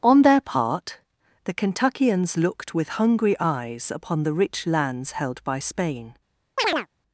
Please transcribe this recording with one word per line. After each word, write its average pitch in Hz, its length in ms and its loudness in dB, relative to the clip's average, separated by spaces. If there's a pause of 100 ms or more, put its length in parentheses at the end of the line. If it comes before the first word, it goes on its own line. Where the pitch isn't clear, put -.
On 269 200 8
their 277 180 8
part, 127 580 -2 (440)
the 190 80 -6
Kentuckians 196 840 0
looked - 360 -2
with 165 260 -4
hungry 220 380 2
eyes 120 540 -4
upon 160 320 -4
the 151 80 0
rich - 340 -2
lands 139 460 -2
held 127 320 -6
by 135 160 -4
Spain. 127 560 -6 (1000)